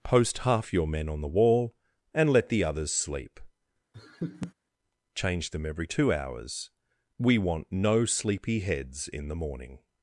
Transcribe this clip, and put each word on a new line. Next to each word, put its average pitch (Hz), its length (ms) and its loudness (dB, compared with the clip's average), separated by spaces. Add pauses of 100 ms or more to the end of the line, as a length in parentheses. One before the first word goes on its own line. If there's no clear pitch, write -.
Post - 360 4
half 117 340 0
your 85 140 2
men 78 220 -2
on 76 120 -4
the 76 60 -4
wall, 117 480 4 (380)
and 156 160 2
let 127 200 6
the 107 140 2
others 78 300 -2
sleep; - 460 -6 (1700)
change 90 360 -2
them 78 160 -6
every 78 220 -4
two 139 260 2
hours 65 580 -6 (460)
we 123 220 4
want 85 320 0
no 107 360 2
sleepy 107 540 -2
heads 69 480 -4
in 73 200 -8
the 78 80 -6
morning." 67 480 -8 (180)